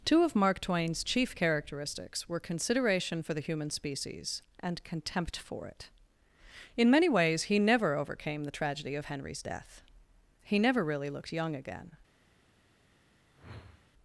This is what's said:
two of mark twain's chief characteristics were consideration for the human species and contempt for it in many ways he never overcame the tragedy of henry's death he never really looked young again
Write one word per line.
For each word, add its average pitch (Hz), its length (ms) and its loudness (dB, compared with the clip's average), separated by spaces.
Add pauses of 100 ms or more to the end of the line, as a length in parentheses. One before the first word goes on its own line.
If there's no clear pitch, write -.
two 330 200 6
of 330 120 2
mark 196 240 4
twain's 165 440 -2
chief - 320 0
characteristics 147 920 -2
were 170 120 -4
consideration 185 800 0
for 160 120 -4
the 151 80 -2
human 151 280 -4
species - 720 -6 (180)
and 175 240 -6
contempt - 540 -4
for - 300 -10
it - 220 -18 (880)
in 233 160 8
many 320 160 8
ways 165 360 4
he 208 160 2
never 208 340 4
overcame 147 520 -4
the 147 60 -8
tragedy 143 440 -4
of 143 100 -6
henry's 143 380 -8
death - 400 -12 (600)
he 208 140 2
never 233 260 4
really 143 280 -2
looked 143 200 -10
young 160 240 -2
again 135 420 -12 (2000)